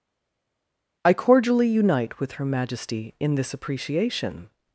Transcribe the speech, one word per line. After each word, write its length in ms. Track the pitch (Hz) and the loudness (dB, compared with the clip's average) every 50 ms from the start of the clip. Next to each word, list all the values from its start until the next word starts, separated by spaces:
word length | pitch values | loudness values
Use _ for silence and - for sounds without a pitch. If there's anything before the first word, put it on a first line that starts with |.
| _ _ _ _ _ _ _ _ _ _ _ _ _ _ _ _ _ _ _ _ | _ _ _ _ _ _ _ _ _ _ _ _ _ _ _ _ _ _ _ _
I 120 | _ 175 180 | _ 2 2
cordially 520 | - - - 254 262 220 240 247 240 240 | 4 6 6 6 6 6 4 2 2 2
unite 520 | 233 220 220 208 202 151 127 117 113 - - | 2 2 4 4 4 4 2 0 -2 -4 -8
with 120 | 143 131 | -8 -8
Her 120 | - - 143 | -6 -6 -4
Majesty 720 | 139 135 127 127 123 123 - - - 117 110 110 113 _ _ | -2 -2 -2 -2 -4 -6 -10 -8 -8 -8 -8 -8 -10 _ _
in 160 | 147 147 147 | -2 -2 0
this 200 | 135 131 - - | -2 -2 -4 -8
appreciation. 960 | 131 - - 139 127 - - 143 165 214 240 - - - 98 82 85 87 - _ _ _ _ | -12 -8 -8 -8 -8 -6 -4 -2 -2 -2 -2 -4 -6 -6 -6 -8 -10 -16 -20 _ _ _ _